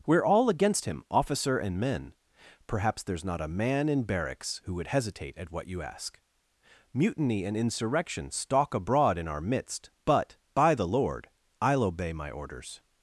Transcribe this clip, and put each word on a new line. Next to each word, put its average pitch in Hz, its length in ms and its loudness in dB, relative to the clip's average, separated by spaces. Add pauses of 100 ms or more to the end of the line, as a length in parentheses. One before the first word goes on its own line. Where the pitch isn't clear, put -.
"We're 151 200 4
all 214 240 6
against 196 360 2
him 71 260 -4
officer 131 460 2
and 90 220 0
men. 98 340 -2 (540)
Perhaps 107 360 0
there's 87 220 -4
not 90 160 -4
a 78 60 -4
man 127 420 0
in 139 140 2
barracks 87 600 -4
who 90 120 -8
would 87 140 -6
hesitate 107 480 -4
at 85 140 -10
what 82 160 -8
you 87 140 -6
ask - 400 -12 (720)
mutiny 120 520 0
and 104 120 -2
insurrection 113 720 -2
stalk - 420 0
abroad 113 460 2
in 82 100 -4
our 76 120 -4
midst, - 500 -4 (140)
but, 135 320 2 (180)
by 156 200 6
the 101 120 0
Lord, 87 420 -2 (320)
I'll 135 220 4
obey 87 300 -2
my 76 180 -8
orders! 67 500 -12 (220)